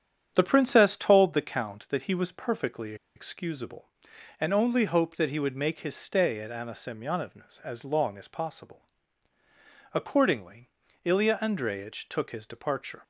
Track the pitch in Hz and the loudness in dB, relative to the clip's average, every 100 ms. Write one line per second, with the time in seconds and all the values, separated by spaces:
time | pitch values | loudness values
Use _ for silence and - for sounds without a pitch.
0 | _ _ _ - 180 269 262 240 202 - | _ _ _ 2 4 4 6 6 6 4
1 | - 196 185 147 - 135 107 101 - 135 | 6 8 8 2 -2 -4 -4 -8 -6 -4
2 | - 180 175 - - 226 123 - 110 107 | -2 -2 -2 -4 -6 -4 -4 -6 -10 -10
3 | _ _ - - 170 147 110 - _ _ | _ _ -10 -6 -8 -6 -10 -12 _ _
4 | - - - - 156 202 240 240 196 170 | -20 -20 -20 -6 0 2 2 2 2 2
5 | 165 - 151 151 139 131 147 165 156 - | 0 -2 -2 0 -2 -2 -4 -4 -8 -6
6 | - 196 170 107 107 117 120 110 - 110 | -2 0 0 -2 -8 -8 -8 -8 -10 -8
7 | 127 175 110 104 - - 151 117 135 151 | -6 -4 -6 -12 -20 -14 -12 -10 -4 -2
8 | 123 101 - - 160 - - - _ _ | -2 -4 -12 -8 -8 -8 -18 -20 _ _
9 | _ _ _ _ _ _ - - - 160 | _ _ _ _ _ _ -20 -20 -6 -6
10 | - 285 254 123 90 110 123 _ _ _ | 0 2 4 2 -4 -20 -20 _ _ _
11 | 170 190 214 214 220 190 117 98 101 - | 0 2 2 0 -2 -2 -2 -4 -8 -12
12 | - - 139 113 - 120 - 135 - - | -6 -6 -4 -8 -12 -8 -4 -4 -6 -16